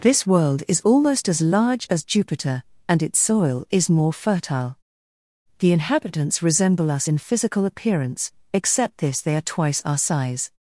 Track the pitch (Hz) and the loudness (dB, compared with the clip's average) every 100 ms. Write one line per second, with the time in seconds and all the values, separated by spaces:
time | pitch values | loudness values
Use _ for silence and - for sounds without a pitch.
0 | 233 269 190 185 151 139 - - 202 269 | 4 2 2 2 2 0 -2 0 4 4
1 | 294 269 - 160 160 196 240 247 - 170 | 2 0 -2 0 2 2 0 -2 -2 -4
2 | - 208 - 147 139 131 - - - 170 | 0 -2 0 -4 -4 -6 -8 -14 0 0
3 | 160 - - 220 156 127 - 190 165 160 | 2 0 2 2 2 -2 -2 0 2 2
4 | 156 - 220 185 - 135 127 135 _ _ | 2 0 -2 -2 -2 -4 -4 -10 _ _
5 | _ _ _ _ _ _ 180 170 151 302 | _ _ _ _ _ _ 2 2 0 -2
6 | 196 160 147 - 170 156 190 180 156 139 | -2 -4 -2 0 0 2 2 2 0 0
7 | - 151 - 233 226 208 196 - 226 175 | 0 -2 0 -2 0 0 -2 -2 -2 0
8 | 127 - - - _ 196 - - 233 - | -2 -6 -10 -12 _ -2 0 -2 -2 -2
9 | 147 131 165 151 - - 151 143 156 143 | -4 -2 -2 -2 -4 -2 -2 -2 -4 -4
10 | - 151 131 123 - _ _ | -2 -2 -2 -6 -10 _ _